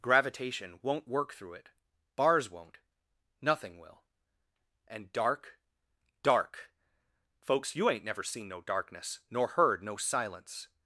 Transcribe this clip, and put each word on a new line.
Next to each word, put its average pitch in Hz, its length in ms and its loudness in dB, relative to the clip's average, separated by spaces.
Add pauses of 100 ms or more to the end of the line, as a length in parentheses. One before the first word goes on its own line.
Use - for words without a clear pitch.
Gravitation 127 800 0
won't 135 260 -2
work 139 260 -2
through 90 200 -14
it - 160 -16 (460)
bars 143 360 4
won't 85 260 -16 (640)
nothing 110 380 -2
will. 82 240 -20 (840)
And 107 240 -12
dark? 120 480 0 (640)
Dark! - 520 2 (680)
Folks, 139 340 0
you 202 140 2
ain't 113 140 -2
never 101 180 -6
seen 107 260 -8
no 90 140 -10
darkness, 90 600 -6 (100)
nor 120 160 2
heard 117 340 4
no 104 160 -6
silence. - 680 -4 (180)